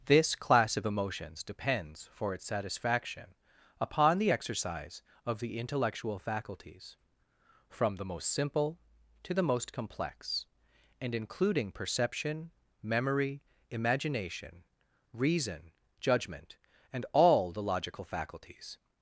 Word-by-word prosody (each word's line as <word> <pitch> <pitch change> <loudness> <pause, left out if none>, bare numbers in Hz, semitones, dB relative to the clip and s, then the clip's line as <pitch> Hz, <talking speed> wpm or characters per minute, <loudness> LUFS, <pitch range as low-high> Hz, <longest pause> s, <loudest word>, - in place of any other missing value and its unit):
This 155 +3 +8
class 115 -2 +6
of - - -2
emotions 100 -6 -3
depends 100 - -3
for 105 -3 -3
its 95 0 -10
satisfaction 115 +4 -2 0.4
upon 155 +3 +5
the 210 +1 +4
exercise - - -2 0.2
of 115 -2 -2
the 115 -1 -5
intellectual 115 -4 -2
faculties, 110 +3 -8 0.7
from 105 -4 0
the 100 0 -7
most 90 -3 -2
simple 150 +3 0 0.4
to 180 - -3
the 190 - +3
most 125 -8 0
complex, 115 -4 -4 0.6
and 125 -2 -3
including 115 - 0
perception, 150 - -2 0.3
memory, 135 +5 +1 0.3
imagination, 115 - -2 0.5
reason, 115 - 0 0.3
judgment, - - 0 0.4
and - - -4
all 90 - +8
the 105 +3 -5
logical 90 -4 -3
faculties. - - -9
115 Hz, 110 wpm, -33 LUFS, 100-140 Hz, 0.7 s, This